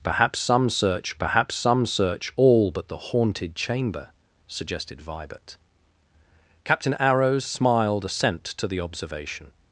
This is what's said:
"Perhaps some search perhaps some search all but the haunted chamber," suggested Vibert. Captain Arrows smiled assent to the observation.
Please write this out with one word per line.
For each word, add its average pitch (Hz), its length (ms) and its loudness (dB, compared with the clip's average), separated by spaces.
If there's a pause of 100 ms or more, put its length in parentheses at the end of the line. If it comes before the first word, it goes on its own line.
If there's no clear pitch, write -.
"Perhaps 113 360 0
some 123 320 2
search - 480 -2
perhaps 87 360 0
some 123 320 2
search - 480 -2
all 120 340 6
but 87 200 -8
the - 200 -10
haunted 104 460 -2
chamber," 117 540 -4 (360)
suggested 80 560 -10
Vibert. 78 560 -14 (1040)
Captain 139 360 0
Arrows 131 440 4
smiled 110 640 2
assent - 380 -2
to - 240 -6
the 92 120 -2
observation. 76 680 -10 (220)